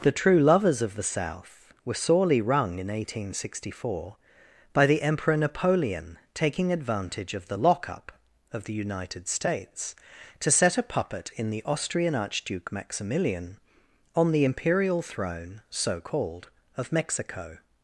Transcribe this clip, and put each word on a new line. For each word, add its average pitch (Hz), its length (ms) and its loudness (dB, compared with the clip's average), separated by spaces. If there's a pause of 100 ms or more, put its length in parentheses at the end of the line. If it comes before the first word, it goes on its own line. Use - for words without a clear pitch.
The 143 100 6
true 185 280 6
lovers 156 420 6
of 101 140 -2
the 101 80 -6
South - 680 -8 (140)
were 120 80 -4
sorely 165 480 4
wrung 104 380 0
in 95 100 -6
eighteen 104 460 -6
sixty - 460 -8
four 92 360 -6 (560)
by 143 140 6
the 151 160 4
Emperor 151 340 2
Napoleon 143 800 0 (160)
taking 180 380 0
advantage 107 640 -4
of 95 140 -8
the 101 80 -4
"lockup" 131 580 0 (400)
of 107 100 -8
the 110 100 -8
United 101 540 -6
States, - 720 -4 (420)
to - 140 2
set 180 240 6
a 240 60 0
puppet - 520 -4
in 110 160 -2
the 107 140 -4
Austrian 165 500 0
Archduke 101 560 -4
Maximilian 101 840 -4 (580)
on 170 160 4
the 147 140 4
imperial 170 580 2
throne 90 680 -8
so 85 320 -4
called 87 500 -4 (260)
of 127 140 -6
Mexico. 90 680 -4 (240)